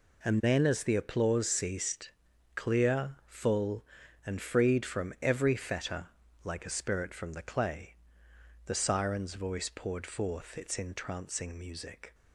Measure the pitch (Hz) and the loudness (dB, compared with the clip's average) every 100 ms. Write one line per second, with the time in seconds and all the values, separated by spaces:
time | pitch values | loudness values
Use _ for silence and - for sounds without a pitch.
0 | _ _ 117 110 117 131 151 107 - 107 | _ _ 2 4 6 6 6 4 2 2
1 | - 123 113 120 113 - 90 95 - - | 2 2 4 4 2 0 -2 -2 -4 -6
2 | - _ _ _ _ - - 117 120 131 | -12 _ _ _ _ -6 2 4 4 2
3 | 135 139 _ - 117 104 101 104 - - | -2 -10 _ 0 2 4 2 -4 -8 -20
4 | - - - 98 - 123 123 127 - 101 | -20 -14 -8 -6 2 4 6 4 0 -4
5 | 92 - 131 127 139 123 - 90 - 85 | -6 -2 -2 2 2 2 -2 -4 -4 -6
6 | 87 _ _ _ 95 87 92 - - 95 | -8 _ _ _ -8 -6 -6 -6 -2 -2
7 | 90 - 87 80 - - 104 78 - - | -2 -8 -8 -8 -4 0 0 -2 -12 -20
8 | - _ - - - - - - - 98 | -20 _ -20 -20 -20 -18 -6 -2 2 2
9 | 98 101 95 92 95 90 - - 101 90 | 2 -2 -4 -4 -4 -4 -6 -6 -6 -6
10 | 87 - 101 82 - - - - 92 90 | -6 -4 -2 -4 -8 -14 -8 -6 -6 -6
11 | - 90 92 - 87 85 90 82 - - | -6 -6 -6 -8 -8 -8 -10 -10 -12 -14
12 | - _ _ | -20 _ _